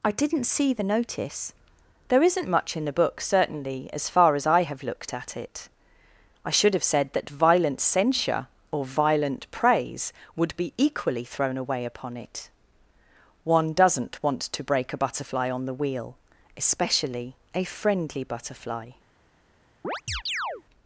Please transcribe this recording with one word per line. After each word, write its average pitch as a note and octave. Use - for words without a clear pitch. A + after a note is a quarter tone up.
"I G#3+
didn't C4+
see C#4
the A3
notice. G3+
There C4
isn't F4
much -
in D#3
the C#3+
book, -
certainly, C#3
as -
far F3
as C#3+
I F3
have C#3
looked -
at -
it. -
I D3+
should G3+
have E3+
said C#3+
that -
violent D#3+
censure F3+
or C#3+
violent D3
praise B2+
would D#3+
be F3
equally D3+
thrown C3
away B2+
upon A#2+
it. -
One D#3+
doesn't F3
want C#3
to -
break C3
a C3+
butterfly B2+
on B2+
the C3
wheel; B2+
especially C3
a F#3
friendly F3
butterfly." A#2